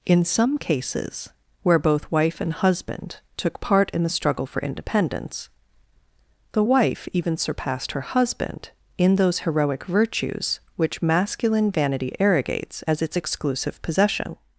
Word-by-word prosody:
In 175 -1 +5
some 230 +11 +2
cases 145 - -3 0.3
where 175 -2 +6
both 150 -1 +1
wife 160 +1 +1
and 165 - -1
husband 185 +1 -1 0.2
took - - -3
part 195 -2 +3
in - - -1
the 165 - +1
struggle 175 - 0
for - - -5
independence, - - -3 1.0
the 215 - +3
wife 250 +2 +3
even 170 -2 0
surpassed 130 -4 -3
her 140 - -4
husband 250 - -2 0.3
in 190 +1 +5
those 185 -3 +3
heroic 150 -4 0
virtues 210 +5 0 0.2
which 160 0 -1
masculine 210 +6 +2
vanity 140 -7 -1
arrogates 190 -9 +1
as 155 0 +1
its 160 +2 -3
exclusive 150 -5 -2
possession. 195 +5 +1
170 Hz, 135 wpm, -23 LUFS, 155-200 Hz, 1.0 s, where